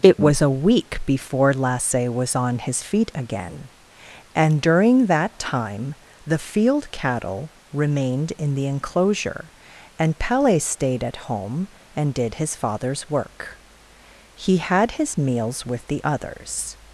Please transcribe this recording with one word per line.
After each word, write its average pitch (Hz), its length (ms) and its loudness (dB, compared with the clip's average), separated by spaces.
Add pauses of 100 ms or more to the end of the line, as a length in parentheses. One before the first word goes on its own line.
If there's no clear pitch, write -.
It 190 160 8
was 147 220 6
a 147 80 6
week 156 560 2
before 135 480 2
Lasse 127 560 0
was 123 260 -2
on 123 220 0
his - 240 -4
feet 214 320 0
again, 101 560 -8 (640)
and 156 260 4
during 214 460 4
that 185 320 0
time 113 560 -4 (320)
the 151 140 0
field 262 500 0
cattle 123 640 -6 (200)
remained 143 680 0
in 147 160 -2
the 139 100 -2
enclosure, 175 880 -2 (460)
and 160 180 2
Pelle 247 420 2
stayed 127 440 -2
at - 260 -8
home 120 380 -4 (280)
and 147 200 0
did 117 200 -2
his 151 220 -4
father's 127 540 -4
work. - 500 -6 (760)
He - 220 2
had 185 360 0
his - 260 -4
meals 123 480 -2
with 123 220 -6
the 143 140 -4
others - 760 -6 (160)